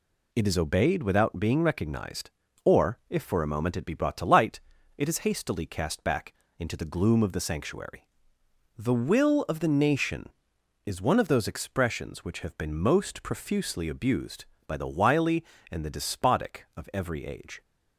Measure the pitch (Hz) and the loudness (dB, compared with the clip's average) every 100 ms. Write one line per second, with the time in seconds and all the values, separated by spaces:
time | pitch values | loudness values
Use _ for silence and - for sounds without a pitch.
0 | _ _ _ - 101 87 78 92 135 190 | _ _ _ 0 2 2 2 4 4 2
1 | 104 95 110 90 107 143 165 - 76 67 | 2 4 2 2 2 2 2 0 -6 -6
2 | 50 - - _ _ _ - 147 80 127 | -8 -12 -14 _ _ _ 6 6 6 0
3 | _ 175 - 92 76 76 82 92 80 78 | _ -6 0 0 0 0 0 -2 -8 -4
4 | 73 - - 165 113 - - _ _ - | -4 -2 4 4 4 -6 -20 _ _ -6
5 | 143 165 214 202 - 90 76 - 78 - | -4 -2 -2 -2 -4 -4 -4 -6 -6 -4
6 | - 73 - _ _ _ 82 - 80 87 | -2 -2 -6 _ _ _ -8 -6 -6 2
7 | 104 113 104 90 - 78 - - - - | 4 4 2 0 -4 -6 -6 -12 -14 -16
8 | _ _ _ _ _ _ _ - 110 123 | _ _ _ _ _ _ _ -6 0 0
9 | 123 233 294 294 - 160 165 143 147 143 | 4 4 6 4 0 -2 2 4 4 2
10 | - 71 - _ _ _ _ _ - 90 | -2 -6 -10 _ _ _ _ _ -10 -2
11 | 101 226 214 131 104 - - - 123 - | 2 2 4 2 0 -8 -6 0 0 -2
12 | - - - - 82 - 78 78 98 185 | -10 -10 -10 -8 -10 -6 -4 0 4 2
13 | - - - 113 - 202 - - 82 69 | 2 -12 -8 -8 -2 -4 -2 -4 -6 -4
14 | 127 95 58 - - _ - 73 69 71 | -2 -2 -4 -14 -20 _ -8 -6 -4 2
15 | 107 156 165 165 _ - - 85 78 - | 4 4 2 -2 _ -20 -10 -6 -6 -6
16 | - - 127 117 - - - - 80 101 | -8 0 2 2 -2 -14 -16 -16 -8 -6
17 | 87 76 69 67 - - _ _ _ | -6 -6 -8 -12 -14 -20 _ _ _